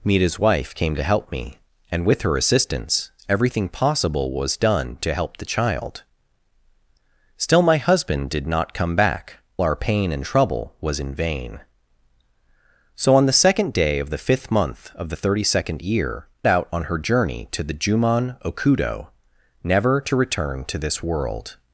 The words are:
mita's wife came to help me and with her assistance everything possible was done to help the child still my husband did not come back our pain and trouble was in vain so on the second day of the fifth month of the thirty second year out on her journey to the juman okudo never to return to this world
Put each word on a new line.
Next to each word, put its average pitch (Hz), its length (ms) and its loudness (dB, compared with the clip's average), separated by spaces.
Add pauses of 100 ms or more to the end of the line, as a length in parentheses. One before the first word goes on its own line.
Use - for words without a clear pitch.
mita's 92 360 2
wife 95 340 2
came 78 220 -2
to 76 80 -2
help 101 280 0
me 62 280 -8 (320)
and 85 140 -2
with 107 180 2
her 76 140 0
assistance - 720 -2 (180)
everything 101 400 0
possible 76 640 -2
was 67 240 -4
done 76 440 0
to 80 120 -2
help 80 280 -4
the - 140 -10
child - 500 -4 (1400)
still 175 220 4
my 165 140 4
husband 78 540 0
did 73 180 -2
not 80 260 -2
come 85 220 0
back 98 420 0 (220)
our 80 140 2
pain 104 380 -2
and 69 100 -4
trouble 71 560 0
was 73 200 -2
in 67 140 -4
vain 67 460 -4 (1400)
so - 180 4
on 135 120 8
the 135 140 2
second 190 340 2
day 76 260 2
of 71 100 -4
the 73 80 -4
fifth - 340 -2
month 87 440 -2
of 82 140 -8
the 80 80 -6
thirty 101 260 0
second 82 380 -2
year 85 460 -4 (180)
out 90 260 4
on 85 120 -2
her 82 140 -4
journey 78 540 -2
to 82 120 -6
the 73 100 -6
juman 117 680 0
okudo 69 640 0 (560)
never 107 380 2
to 139 140 -2
return 73 500 -2
to - 120 -8
this 76 240 -4
world 67 560 -4 (160)